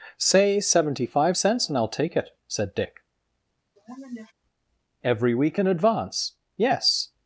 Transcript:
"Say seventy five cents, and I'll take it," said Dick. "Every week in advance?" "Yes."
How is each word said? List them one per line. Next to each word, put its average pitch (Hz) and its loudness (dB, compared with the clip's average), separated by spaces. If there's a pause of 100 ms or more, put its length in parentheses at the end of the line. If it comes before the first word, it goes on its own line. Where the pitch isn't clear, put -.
(180)
"Say 202 4
seventy 151 0
five 160 0
cents, 233 0
and 135 -2
I'll 110 0
take - -4
it," - -2 (160)
said - -6
Dick. - -6 (2000)
"Every 120 2
week 147 0
in 202 2
advance?" 185 0 (220)
"Yes." - 0 (160)